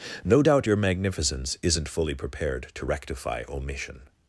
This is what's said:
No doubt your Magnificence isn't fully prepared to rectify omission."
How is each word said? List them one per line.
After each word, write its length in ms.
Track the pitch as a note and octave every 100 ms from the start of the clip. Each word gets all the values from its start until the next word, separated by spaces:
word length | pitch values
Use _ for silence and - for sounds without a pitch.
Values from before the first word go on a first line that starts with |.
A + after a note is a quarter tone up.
| - -
No 180 | F2+ B2+
doubt 260 | D3+ C#3+ A2+
your 100 | G#2
Magnificence 800 | G2 F2+ G2 F#2 D#2 C2 C2 -
isn't 260 | F2+ D#2 D2
fully 260 | - D#2
prepared 540 | C#2 C#2+ - D2+ B1 -
to 120 | -
rectify 600 | C2+ C#2+ - C2+ - A#1+ A#1
omission." 520 | C#2 C2+ C#2 - - - _